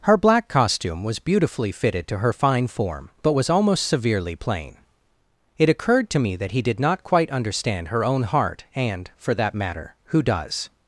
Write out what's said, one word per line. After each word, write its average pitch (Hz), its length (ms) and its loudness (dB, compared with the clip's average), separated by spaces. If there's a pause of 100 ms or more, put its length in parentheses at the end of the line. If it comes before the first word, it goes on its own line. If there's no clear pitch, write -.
Her 208 120 6
black 220 300 4
costume 95 560 0
was 110 160 -4
beautifully 151 520 0
fitted 92 360 -2
to 107 100 -4
her 113 160 0
fine 127 340 2
form, 82 440 -6 (100)
but 156 120 2
was 123 180 2
almost 196 340 2
severely 107 500 0
plain. 80 420 -6 (840)
It 160 100 6
occurred 233 400 0
to 156 100 0
me 104 180 0
that 92 160 -6
he 123 100 0
did 110 160 -2
not 156 240 -2
quite 170 260 2
understand 107 600 -4
her 113 140 -2
own 131 200 0
heart, 107 500 -2
and, 101 440 -4
for - 180 -2
that 107 180 0
matter, 92 520 -6
who 160 180 0
does? 98 460 -4 (180)